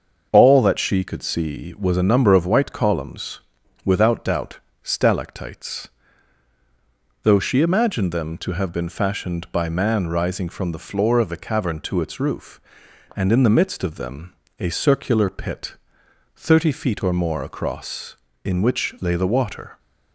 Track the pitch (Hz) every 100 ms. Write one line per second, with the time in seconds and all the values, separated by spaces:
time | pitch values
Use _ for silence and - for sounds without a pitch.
0 | _ _ _ 104 127 139 107 - - 95
1 | 92 73 - - 80 73 85 - 95 90
2 | 92 123 113 95 87 117 143 - 110 82
3 | 67 - - - _ _ _ _ - 92
4 | 110 117 - 82 - - _ _ - -
5 | 117 85 67 - 60 - - - - _
6 | _ _ _ _ _ _ _ _ _ _
7 | _ _ 110 101 - 127 170 190 233 -
8 | 92 85 78 82 - 87 92 85 85 -
9 | 98 98 92 87 - 90 85 82 104 113
10 | 85 85 90 95 87 - 90 80 - 101
11 | 107 120 95 82 - 110 92 80 - 92
12 | 80 - 143 - - - _ - - _
13 | _ - 95 120 120 120 190 - 87 80
14 | 62 69 87 _ _ _ 87 - - 135
15 | - 113 98 - - - - - _ _
16 | _ _ _ _ - 160 160 - 131 104
17 | 95 90 85 78 71 - 71 65 - -
18 | - - _ _ - 90 113 127 - -
19 | 90 87 92 123 110 - - - _ _
20 | _